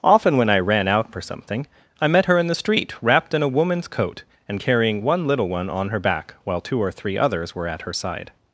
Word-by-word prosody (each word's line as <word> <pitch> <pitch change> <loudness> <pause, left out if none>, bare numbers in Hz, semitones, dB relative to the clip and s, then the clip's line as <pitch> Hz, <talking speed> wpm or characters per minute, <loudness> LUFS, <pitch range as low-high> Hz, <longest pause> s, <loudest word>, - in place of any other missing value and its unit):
Often 210 -8 +6
when 120 -3 +4
I 100 -2 +5
ran 100 +1 +2
out 105 +3 +2
for - - -9
something, 125 +8 -8 0.3
I 155 - +3
met 180 +5 +5
her 180 -1 +5
in 170 -1 +2
the 170 - +1
street, 215 +6 0
wrapped 160 +8 +3
in 150 - +2
a 145 - +2
woman's 175 +5 0
coat - - -4 0.2
and 100 -1 -6
carrying 115 -3 +1
one 160 +4 +1
little 140 -9 +1
one 90 +1 -4
on 95 +1 -4
her 110 0 -2
back 90 -5 -2
while - - -3
two - - -3
or - - -1
three - - -6
others 85 0 -1
were 85 -1 -5
at 80 -2 -7
her - - -8
side. - - -6
115 Hz, 245 wpm, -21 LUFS, 100-165 Hz, 0.3 s, Often